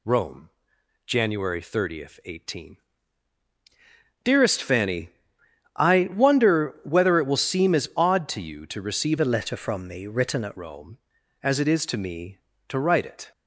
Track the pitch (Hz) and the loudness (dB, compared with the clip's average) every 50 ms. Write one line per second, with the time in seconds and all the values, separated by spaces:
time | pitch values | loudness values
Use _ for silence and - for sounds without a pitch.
0 | _ 107 123 120 92 71 - - 78 _ _ _ _ _ _ _ _ _ _ _ | _ 2 2 2 2 -2 -8 -16 -20 _ _ _ _ _ _ _ _ _ _ _
1 | _ - - 120 113 107 107 104 95 92 87 87 82 - - 113 98 85 82 78 | _ -2 0 0 2 2 0 -2 -2 -2 -4 -4 -8 -4 -2 -2 -2 -2 -4 -10
2 | 71 - - - _ 92 82 80 _ - - 87 80 69 - _ _ _ _ _ | -12 -14 -18 -16 _ -14 -14 -12 _ -12 -12 -12 -14 -16 -20 _ _ _ _ _
3 | _ _ _ _ _ _ _ _ _ _ _ _ _ _ _ _ _ - - _ | _ _ _ _ _ _ _ _ _ _ _ _ _ _ _ _ _ -20 -20 _
4 | _ _ _ _ _ 240 269 277 262 214 - - - - 135 117 104 98 90 85 | _ _ _ _ _ 2 6 6 6 4 2 -2 0 2 2 2 2 0 -2 -4
5 | 82 - _ _ _ _ _ _ _ _ _ _ _ _ _ - 147 170 185 185 | -6 -10 _ _ _ _ _ _ _ _ _ _ _ _ _ 0 4 4 4 4
6 | 180 - 185 202 254 277 285 269 233 202 170 156 151 139 - - - 147 147 180 | 2 0 2 4 4 6 6 6 6 6 4 4 0 -2 -6 -14 -8 2 2 4
7 | 180 185 175 170 143 131 139 - - - - 185 190 190 175 147 - - - - | 4 6 4 4 2 2 0 0 0 -2 2 2 4 4 4 2 0 -2 -2 0
8 | 165 180 185 190 156 - - 113 87 80 76 73 78 - - 107 92 104 101 - | 2 2 2 0 -2 -4 -8 -8 -8 -8 -10 -12 -12 -10 -10 -8 -6 -4 -4 -2
9 | - 151 156 143 156 127 117 107 - - 123 - - - 107 92 92 90 90 90 | -2 -2 0 0 0 0 0 -2 -2 -6 -10 -8 -6 -6 -6 -6 -8 -10 -12 -12
10 | 98 104 107 120 127 - - 131 104 101 - 92 85 80 73 71 73 85 113 _ | -12 -6 -2 -2 -2 0 -2 -4 -6 -6 -8 -12 -12 -12 -12 -14 -16 -18 -20 _
11 | _ _ _ _ _ _ _ _ - 139 135 135 147 147 160 156 - - - 107 | _ _ _ _ _ _ _ _ -4 -2 -2 0 0 0 0 0 -2 -4 -6 -6
12 | 95 92 85 85 85 92 98 _ _ _ _ _ _ _ - 135 139 170 175 139 | -6 -6 -8 -8 -10 -12 -14 _ _ _ _ _ _ _ -6 -2 0 2 0 0
13 | - - - - - - _ _ _ | 0 -4 -14 -18 -20 -20 _ _ _